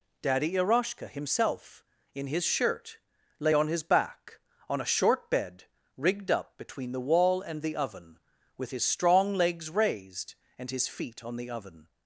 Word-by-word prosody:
Daddy 140 +6 +1
Eroshka 225 +6 +1
himself, 145 -1 -2 0.3
in 140 0 -5
his 160 +6 -1
shirt, - - 0 0.4
lay 155 0 +3
on 150 0 +4
his 165 0 -1
back 165 - 0 0.3
on - - -1
a - - +1
short - - +3
bed 90 0 -2 0.3
rigged 190 +7 0
up - - 0
between 125 -2 -8
the 130 - -3
wall 180 +7 +4
and 160 -5 -7
the 155 0 -3
oven, 85 - -6 0.4
with 130 -1 -6
his 125 -3 -1
strong 185 +3 +4
legs 170 -4 0
raised 100 - -1 0.2
and 125 0 -9
his 130 0 0
feet 115 0 -8
on 120 +1 -7
the 120 0 -7
oven. 95 -9 -10
150 Hz, 165 wpm, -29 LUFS, 125-175 Hz, 0.4 s, on